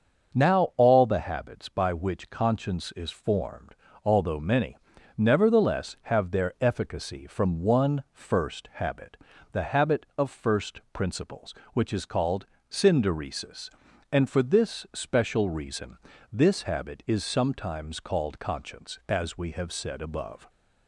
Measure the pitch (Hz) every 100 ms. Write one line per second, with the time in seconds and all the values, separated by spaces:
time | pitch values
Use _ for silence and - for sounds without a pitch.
0 | _ _ _ 123 151 190 175 - 123 131
1 | 120 95 85 78 - - - - 92 85
2 | 95 87 - - 117 110 - 87 - -
3 | 85 - - 101 60 55 - - _ -
4 | 104 107 85 78 78 127 76 - _ -
5 | - - 110 147 214 226 156 69 - -
6 | - 113 92 95 92 - 123 - 104 80
7 | - 69 67 - 95 82 95 123 139 143
8 | - _ - 98 71 - - - 80 65
9 | - - - - - 101 85 139 151 147
10 | - - 139 - 117 104 - - _ -
11 | 92 - 87 - - - - - 110 101
12 | - 95 85 95 - _ _ - 196 160
13 | 98 80 69 - - - - _ _ _
14 | _ 139 135 139 127 202 226 - - -
15 | - 127 110 117 101 80 69 - 65 -
16 | - - - 104 165 196 - 76 - 76
17 | - 110 - 135 131 127 98 78 78 78
18 | - 87 76 - - 80 - - - -
19 | - 95 85 - 87 78 87 - 87 67
20 | 78 78 55 58 - _ _ _